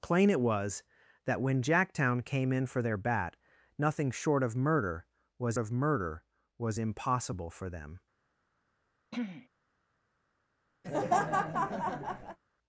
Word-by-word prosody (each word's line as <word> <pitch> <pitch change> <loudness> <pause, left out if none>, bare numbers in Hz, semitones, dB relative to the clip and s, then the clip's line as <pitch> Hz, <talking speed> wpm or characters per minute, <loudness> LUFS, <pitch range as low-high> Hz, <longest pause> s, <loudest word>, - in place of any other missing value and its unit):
Plain 190 +4 +6
it 130 - +3
was 105 -4 +1 0.4
that - - 0
when 135 0 +2
Jacktown 150 - +3
came 130 0 0
in 130 0 +2
for 125 0 -2
their 115 -3 0
bat 100 -4 -1 0.4
nothing 150 -2 +1
short 140 +3 +2
of 120 -2 -1
murder 125 - +1 0.3
was 120 0 -1
of 115 -2 -2
murder 120 - 0 0.3
was 115 -1 -2
impossible 110 -5 -2
for 95 +2 -9
them. 85 0 -12
120 Hz, 105 wpm, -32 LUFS, 105-135 Hz, 0.4 s, Plain